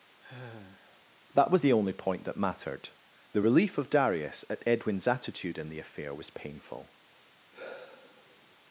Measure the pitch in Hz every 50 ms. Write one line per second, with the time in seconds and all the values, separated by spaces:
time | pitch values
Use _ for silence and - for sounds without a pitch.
0 | _ _ - _ - - 127 123 127 117 113 110 98 95 98 - _ _ _ _
1 | _ _ _ _ _ _ - 139 135 - 175 175 143 139 123 110 104 95 90 -
2 | - 95 92 - - - - - 98 95 90 - - 76 69 - - - - _
3 | _ _ _ _ _ _ - 104 98 113 123 160 208 185 - - 135 - - 143
4 | 135 117 92 80 76 71 - - - - 110 - - 120 120 117 - 110 101 95
5 | - 120 123 131 - - - - - 87 82 82 76 78 78 78 76 - - -
6 | 76 73 71 73 73 - - - - 73 73 73 - - 60 60 71 - - -
7 | - _ _ - _ - _ _ _ - - - - - - - - - - -
8 | - - - - - - - _ - _ _ _ _ _